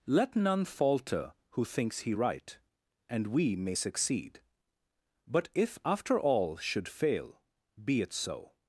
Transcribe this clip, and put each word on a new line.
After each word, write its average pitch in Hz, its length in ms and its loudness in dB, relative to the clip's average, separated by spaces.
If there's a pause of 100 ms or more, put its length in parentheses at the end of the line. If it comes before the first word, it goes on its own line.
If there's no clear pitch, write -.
Let 185 300 2
none 196 300 2
falter 139 680 0 (180)
who 120 140 0
thinks 117 340 -4
he 113 140 -2
right, 104 460 -2 (520)
and 110 180 -2
we 123 280 2
may 92 200 -2
succeed. - 640 -4 (880)
But 156 280 0
if 226 300 0
after 202 360 0
all 95 360 2
should - 320 -4
fail, 110 540 -2 (420)
be 123 180 2
it 90 120 -4
so. - 420 -8 (140)